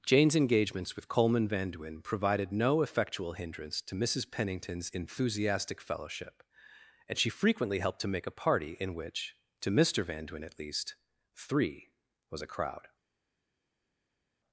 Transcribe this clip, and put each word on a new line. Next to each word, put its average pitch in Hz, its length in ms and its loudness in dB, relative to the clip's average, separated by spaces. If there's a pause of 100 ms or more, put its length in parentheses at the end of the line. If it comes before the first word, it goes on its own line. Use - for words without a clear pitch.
Jane's 147 300 8
engagements 110 600 4
with - 120 -14
Coleman 117 400 4
Van 95 240 0
Duyn 80 320 -10
provided 101 480 0
no 123 300 2
effectual 101 520 -2
hindrance 82 500 -8
to - 120 -8
Missus 117 300 -2
Pennington's 92 640 -4
enthusiastic 104 880 -2
fellowship, - 640 -10 (680)
and - 100 -4
she - 120 2
frequently 113 500 2
helped 92 200 -2
to 101 80 -4
make 95 180 -2
a - 60 -6
party 90 480 0
in 95 140 -4
which, - 420 -8 (240)
to - 100 -2
Mister 117 320 4
Van 80 240 -6
Duyn 78 180 -10
at - 140 -14
least, - 380 -8 (400)
three 98 540 -2 (400)
was 78 120 -8
a 76 60 -10
crowd. - 420 -6 (1600)